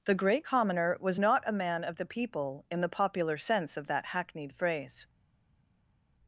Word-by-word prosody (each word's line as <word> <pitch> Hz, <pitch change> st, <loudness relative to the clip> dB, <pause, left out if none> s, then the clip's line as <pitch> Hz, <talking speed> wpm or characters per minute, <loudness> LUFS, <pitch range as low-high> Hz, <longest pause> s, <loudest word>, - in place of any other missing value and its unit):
The 200 Hz, -, +4 dB
Great 195 Hz, -, +3 dB
Commoner 185 Hz, -, +2 dB
was 190 Hz, 0 st, +2 dB
not 205 Hz, +2 st, +4 dB
a 215 Hz, -, 0 dB
man 175 Hz, -3 st, -1 dB
of 170 Hz, -, -5 dB
the 185 Hz, -, -4 dB
people 150 Hz, -, -5 dB
in 170 Hz, +1 st, -2 dB
the 175 Hz, -, +1 dB
popular 175 Hz, -5 st, 0 dB
sense 180 Hz, -3 st, +1 dB
of 150 Hz, -1 st, -7 dB
that -, -, -1 dB
hackneyed 165 Hz, -6 st, -5 dB
phrase. 160 Hz, 0 st, -2 dB
180 Hz, 170 wpm, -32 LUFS, 160-200 Hz, -, The